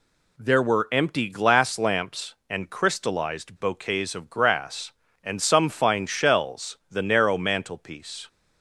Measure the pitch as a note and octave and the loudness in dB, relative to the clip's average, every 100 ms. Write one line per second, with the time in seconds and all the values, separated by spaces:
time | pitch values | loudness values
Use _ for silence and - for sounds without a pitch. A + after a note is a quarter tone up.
0 | _ _ _ - A#2 C3 A#2+ G#2+ - B2+ | _ _ _ -8 2 2 4 2 2 0
1 | D#3+ C#3+ G#2+ G2 G#2+ A#2+ C3 - A2 F#2+ | 0 -2 -4 0 6 6 4 0 0 0
2 | F#2 - - - _ G2 F2+ - F#3+ - | -4 -10 -14 -16 _ -8 -6 0 0 0
3 | A2+ F2+ D#2 D#2 - F#2 G2 F2+ - G2 | -4 -2 -4 -6 -14 -6 -4 -4 -4 -4
4 | G2 F#2+ D#2 A2+ A#2+ E2 C2+ - - _ | -4 -8 -10 2 2 2 -4 -12 -14 _
5 | _ _ F#2+ G2+ - D#3+ D#3 - A#2+ G#2 | _ _ -10 -4 2 4 2 0 2 2
6 | F#2+ - D3 A2 C#2 B1 - - _ G2 | -2 0 2 2 0 -10 -14 -16 _ -6
7 | G2 A2+ A2 F#2 F#2 G2 F#2 F2 - D2+ | 2 4 4 2 0 -2 -4 -14 -14 -16
8 | - - - _ _ _ | -14 -16 -16 _ _ _